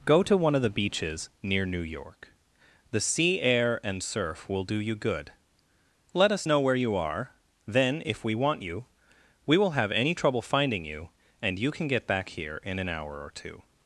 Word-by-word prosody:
"Go 155 +5 +7
to 205 0 +5
one 160 -6 +3
of 135 - +2
the 115 - +3
beaches 100 -6 -3
near 95 -1 +1
New 90 -2 -4
York. 80 -1 -12 0.6
The 110 - -1
sea 170 - +3
air 120 -2 +3
and 95 -3 -4
surf - - -5
will 95 -1 -2
do 105 +3 -4
you 105 +1 -2
good. 105 - -4 0.8
Let 195 +4 +6
us 195 -5 -1
know 150 -2 +4
where 130 -1 +3
you 120 -5 0
are; 80 -5 -3 0.3
then, 130 +4 +2
if 110 - -4
we 110 -1 -1
want 140 +1 0
you, 90 +6 -8 0.6
we 150 +4 +6
will 200 -1 +4
have 115 -8 0
any 155 +9 +3
trouble 125 -8 +1
finding 130 - +1
you, 75 +3 -10 0.3
and 95 0 -1
you 135 +6 0
can 155 +1 -5
get 125 -5 0
back 95 0 -1
here 80 -2 -8
in 95 -1 -5
an 95 -1 -3
hour 75 -3 -7
or - - -13
two." - - -14
110 Hz, 205 wpm, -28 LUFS, 95-145 Hz, 0.8 s, Go